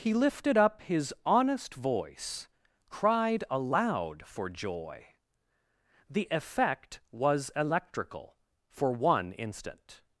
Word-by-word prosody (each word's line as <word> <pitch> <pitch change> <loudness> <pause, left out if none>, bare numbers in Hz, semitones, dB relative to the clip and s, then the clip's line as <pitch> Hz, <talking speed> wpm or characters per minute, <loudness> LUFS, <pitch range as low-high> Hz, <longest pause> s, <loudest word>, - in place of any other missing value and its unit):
He 225 -1 +1
lifted 280 +1 +3
up 215 0 +6
his 160 -6 -1
honest 255 0 +3
voice 130 -1 -4 0.4
cried 225 +1 +2
aloud 130 - 0
for 95 - -7
joy. 80 -7 -8 1.0
The - - -1
effect - - -1
was 140 +3 +1
electrical 165 +5 -3 0.3
for 135 -2 0
one 120 - +2
instant. 110 0 -11
150 Hz, 100 wpm, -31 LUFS, -, 1.0 s, up